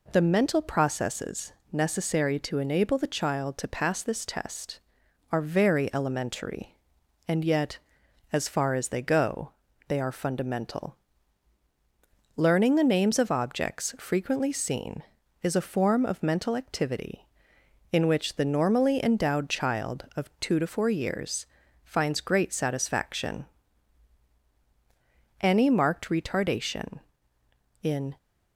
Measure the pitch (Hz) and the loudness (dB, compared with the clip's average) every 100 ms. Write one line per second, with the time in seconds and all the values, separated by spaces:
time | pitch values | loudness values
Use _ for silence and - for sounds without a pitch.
0 | - 185 170 190 269 320 302 - 151 - | 2 4 4 4 4 0 0 2 2 2
1 | 98 - - - - _ _ 151 156 - | -4 -4 -8 -8 -12 _ _ -2 0 -2
2 | - 160 143 147 - 143 139 156 202 269 | -2 0 0 -2 -2 -4 0 0 2 0
3 | 285 - 151 139 139 135 - - 156 190 | -2 -2 -2 -2 -4 -6 -10 -2 -2 -2
4 | - 226 - - - - - - _ _ | -6 -6 -6 -8 -8 -12 -14 -18 _ _
5 | _ _ _ 160 151 175 208 151 139 139 | _ _ _ -4 0 4 4 4 0 -2
6 | 135 127 123 - - - - _ _ _ | -2 -2 -4 -6 -8 -10 -14 _ _ _
7 | _ _ - 160 160 156 147 - _ _ | _ _ -2 0 2 2 0 -6 _ _
8 | _ _ _ 151 - - 139 131 120 123 | _ _ _ -2 0 0 2 0 -2 -4
9 | 131 160 120 - - _ _ _ _ 143 | 2 2 2 -2 -10 _ _ _ _ -2
10 | 131 - 139 131 127 120 117 - - - | -2 -4 -4 -2 -4 -4 -6 -8 -10 -14
11 | _ _ _ _ _ _ _ _ _ _ | _ _ _ _ _ _ _ _ _ _
12 | _ _ _ - 165 175 233 294 294 185 | _ _ _ 2 4 6 6 6 6 6
13 | 202 220 233 135 123 - - - - - | 4 2 2 0 -2 -2 -4 -4 -10 -10
14 | - 180 190 269 269 277 - 135 - - | -2 -2 0 -2 0 -2 -4 -4 -6 -10
15 | - _ _ _ 175 175 - 190 196 226 | -14 _ _ _ 0 0 0 2 4 4
16 | 254 185 156 170 - 240 262 - 139 127 | 0 0 0 0 0 -4 -6 -4 -4 -4
17 | - - _ _ _ _ _ _ _ 170 | -8 -14 _ _ _ _ _ _ _ 2
18 | 165 151 - - 143 147 175 233 262 277 | 4 2 -2 -2 0 2 2 4 2 2
19 | 226 226 151 147 143 - 135 113 - 127 | 2 2 2 0 -2 -2 0 -2 -4 -8
20 | - - - _ - 165 165 - 226 196 | -8 -10 -10 _ -2 0 0 0 0 0
21 | 113 - - - - _ _ _ _ 170 | -2 -4 -6 -8 -10 _ _ _ _ 0
22 | 151 147 - 190 180 - 131 127 - 120 | 0 -2 0 0 0 -2 -2 -2 -2 -2
23 | - - - - 139 _ _ _ _ _ | -2 -6 -6 -8 -12 _ _ _ _ _
24 | _ _ _ _ _ _ _ _ _ _ | _ _ _ _ _ _ _ _ _ _
25 | _ _ _ _ 190 196 277 226 143 170 | _ _ _ _ 2 4 4 4 2 0
26 | - 165 - 190 190 113 - - - - | -2 -2 0 -2 0 -2 -4 -8 -10 -12
27 | _ _ _ _ _ _ _ _ 160 143 | _ _ _ _ _ _ _ _ -4 -2
28 | 139 139 _ _ _ | -4 -10 _ _ _